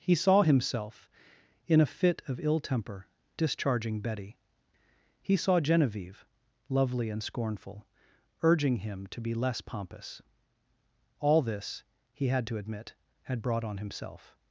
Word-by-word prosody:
He 180 -1 +5
saw 190 +4 +6
himself, 125 - +1 0.6
in 160 -1 +7
a 155 - +8
fit 175 +4 +1
of 130 -3 -4
ill 155 0 +2
temper, 105 -9 -4 0.3
discharging 120 -8 0
Betty. 105 -1 -6 0.8
He 195 - +3
saw 180 0 +3
Genevieve, 120 - +1 0.4
lovely 125 -4 +1
and 110 0 -5
scornful, 105 -3 -6 0.6
urging 150 -7 +4
him 95 -1 -8
to - - -8
be 115 0 -3
less 125 +1 -1
pompous. 100 -4 -10 1.0
All 150 +2 +5
this, 105 -5 -5 0.3
he 135 - -1
had 125 -3 0
to 115 - -3
admit, 110 +1 -8 0.3
had 130 -3 -4
brought 115 0 -1
on 105 -2 -6
himself. 105 -1 -10
120 Hz, 135 wpm, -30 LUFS, 105-150 Hz, 1.0 s, a